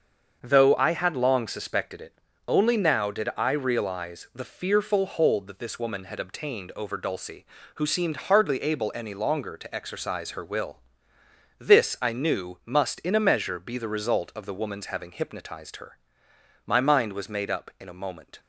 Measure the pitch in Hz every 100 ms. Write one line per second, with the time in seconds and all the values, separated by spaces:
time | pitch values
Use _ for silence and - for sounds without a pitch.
0 | _ _ _ _ 123 139 135 143 139 170
1 | 175 147 123 131 110 107 - 104 - 87
2 | 80 _ _ _ - 151 226 233 175 120
3 | 104 104 104 - 120 147 131 120 101 92
4 | 87 87 - 120 127 - 185 208 202 196
5 | 190 - 156 107 95 98 117 - 117 98
6 | 90 101 95 - 151 113 90 - 101 98
7 | 98 92 - 82 _ - - - 151 -
8 | 175 151 - 208 180 135 147 151 107 117
9 | 110 98 113 156 104 82 - 113 - 101
10 | 101 90 85 - 85 104 87 - _ _
11 | _ _ _ _ _ _ 127 190 - -
12 | 120 117 156 117 90 90 - 143 131 -
13 | 175 214 208 120 - 87 92 120 113 107
14 | 107 107 87 - 101 95 107 101 - 92
15 | 87 - 233 101 - 80 78 - - -
16 | _ _ _ _ _ _ - 113 139 143
17 | 113 98 98 104 101 92 - _ 92 90
18 | 95 87 71 -